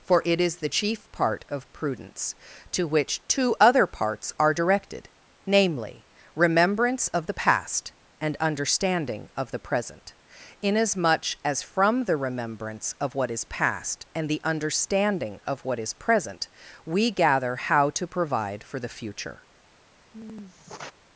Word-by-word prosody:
For 180 -2 +4
it 170 0 +2
is 175 -1 +1
the 155 -4 -3
chief 215 +7 -1
part - - -1
of 140 -2 -8
prudence, 140 -5 -5 0.4
to 180 -2 0
which 150 -2 0
two 255 -3 +3
other 240 +6 +8
parts 110 -1 -4
are 155 0 +5
directed 185 +5 0 0.4
namely, 185 - +2 0.3
remembrance 180 - +4
of 175 -2 -2
the - - -4
past, - - +1 0.3
and 155 -1 -2
understanding 155 - 0
of - - -4
the - - -5
present; - - -5 0.5
inasmuch 200 -6 +2
as 145 -2 0
from 215 +7 +2
the - - +1
remembrance 115 -5 -5
of 140 -3 -3
what 130 -3 -1
is 115 -2 -3
past - - -2
and 160 -1 -4
the 150 - -1
understanding 160 - 0
of 140 -2 -5
what 125 -2 -2
is 110 0 -3
present, 105 - 0 0.4
we 195 +9 +2
gather 135 - +3
how 145 +2 +3
to 180 +4 -3
provide 110 - -3
for 135 - -9
the 120 - -7
future. 110 -3 -11
155 Hz, 140 wpm, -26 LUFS, 130-190 Hz, 0.5 s, other